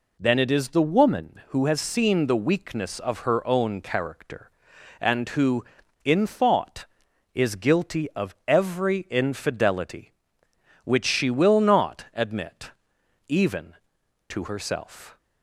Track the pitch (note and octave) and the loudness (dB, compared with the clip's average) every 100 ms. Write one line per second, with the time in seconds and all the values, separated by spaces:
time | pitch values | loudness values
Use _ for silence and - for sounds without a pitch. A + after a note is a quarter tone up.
0 | _ _ G#2+ B2 B2+ C#3+ C3 E3+ D#3 F#3+ | _ _ 2 2 2 0 0 0 2 4
1 | C#4+ G#2 D#2+ - - C3+ C#3 D3+ - - | 4 2 -6 -20 -4 0 0 0 -2 0
2 | A3 F#3 C#3 A#2+ A2 G3 - A2+ F#2+ - | 2 2 2 0 0 -2 -4 -8 -6 -6
3 | A#2+ A2+ B2+ A#2 - B2+ A2+ G2 - G2+ | -6 -4 -2 -2 0 0 0 -4 -4 -4
4 | E2+ D#2+ - - - _ _ - - - | -4 -10 -16 -18 -18 _ _ -20 -20 -4
5 | A2+ A#2+ A#2 D3 C3+ B2 - _ _ _ | -2 0 -2 0 2 0 -6 _ _ _
6 | C3+ E3+ G#3 - B3 C3 - - - _ | 0 2 0 0 2 2 -2 -16 -20 _
7 | _ _ _ - B2+ G2+ A#2+ E3+ F3 D#3+ | _ _ _ -2 -2 0 2 2 0 -6
8 | D3+ - G2+ - - D#3 F#3+ F3 F#3+ F#3+ | -6 -6 -10 -8 2 2 2 -4 -2 -2
9 | F3 B2+ C3+ C3+ D3+ A2+ G#2+ F#2 E2+ E2 | -2 0 0 -2 -4 2 2 2 -6 -12
10 | - _ _ _ _ _ _ _ - B2 | -18 _ _ _ _ _ _ _ -2 0
11 | - - C3 B2 F#3+ G#3+ G#3 G3 E2+ - | 0 -2 -2 2 4 4 4 4 2 -8
12 | - A2+ A2+ G#2+ E2 _ - _ _ _ | -12 -6 -4 -4 -8 _ -20 _ _ _
13 | _ _ - D#3+ F#3 F#2 D2 - _ _ | _ _ -4 0 2 -2 -10 -20 _ _
14 | _ _ _ G#2+ F2+ G#2 - D#2+ - - | _ _ _ -8 -6 -8 -6 -6 -8 -20
15 | - - _ _ | -20 -20 _ _